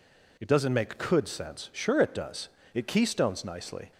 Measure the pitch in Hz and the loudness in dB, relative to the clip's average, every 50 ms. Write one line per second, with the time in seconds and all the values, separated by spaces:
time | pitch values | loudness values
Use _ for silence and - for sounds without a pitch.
0 | _ _ _ _ _ _ _ _ - - 143 147 135 135 127 123 107 - - - | _ _ _ _ _ _ _ _ 2 4 4 4 4 2 2 2 0 -2 -6 -10
1 | - - 185 156 110 - - - 90 80 76 - - - - - - - 247 311 | 0 4 4 4 4 2 -8 -8 -10 -10 -10 -12 -14 -12 -10 -4 -2 0 4 4
2 | 165 - - 104 80 67 - - - - _ _ - - _ - 120 - - 214 | 2 2 2 -6 -8 -6 -10 -12 -14 -14 _ _ -20 -6 _ -6 -4 0 2 2
3 | 233 220 - - 147 107 95 - - 98 85 87 - - - 90 - - _ | 2 2 2 0 0 0 0 -4 -8 -10 -10 -10 -12 -12 -12 -12 -12 -12 _